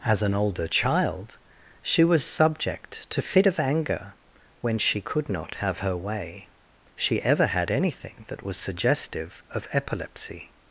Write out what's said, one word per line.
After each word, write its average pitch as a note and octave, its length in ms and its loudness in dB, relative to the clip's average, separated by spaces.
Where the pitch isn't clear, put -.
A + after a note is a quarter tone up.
As G#2+ 200 4
an G2+ 100 2
older G2+ 340 0
child A#2 680 0
she - 220 4
was E3+ 200 6
subject - 840 0
to - 120 0
fit - 240 4
of F#3 140 2
anger C#3 540 -2
when A2+ 160 0
she - 240 0
could - 280 -4
not E2 260 -4
have G2 240 -2
her F#2+ 180 0
way. F#2+ 520 -6
She - 260 0
ever D3+ 260 4
had F2+ 240 0
anything C#3 560 -2
that - 160 -10
was G2 140 -2
suggestive F2+ 920 -2
of - 220 -4
epilepsy. - 760 -6